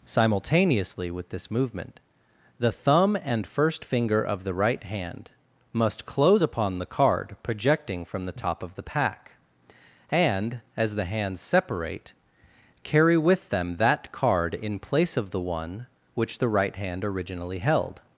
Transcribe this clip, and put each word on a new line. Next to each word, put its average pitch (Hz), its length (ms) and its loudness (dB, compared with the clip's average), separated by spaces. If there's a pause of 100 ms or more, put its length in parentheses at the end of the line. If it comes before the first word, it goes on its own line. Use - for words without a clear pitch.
Simultaneously 110 1040 2
with 90 180 -8
this - 220 -8
movement, 110 480 -4 (600)
the 117 120 4
thumb 185 520 4
and 117 220 -2
first - 400 -2
finger 113 360 0
of 101 220 -4
the 95 100 -4
right 104 300 0
hand 90 460 -8 (440)
must 113 320 0
close 175 380 4
upon 101 380 -2
the 90 80 -6
card 98 560 0
projecting 104 640 -2
from 92 200 -6
the 92 80 -6
top 87 300 -4
of 90 120 -12
the 95 80 -12
pack, - 500 -6 (800)
and, 117 500 0 (160)
as 110 180 0
the 101 100 0
hands 98 360 -2
separate, 92 760 -2 (680)
carry 165 340 4
with 170 340 2
them 87 260 0
that 117 360 2
card 90 420 2
in 104 240 -4
place 165 380 0
of 101 140 -2
the 95 100 -2
one 90 460 -6 (280)
which 117 240 -2
the 123 100 0
right 101 280 2
hand 95 280 -4
originally 92 540 -6
held. 107 420 0 (180)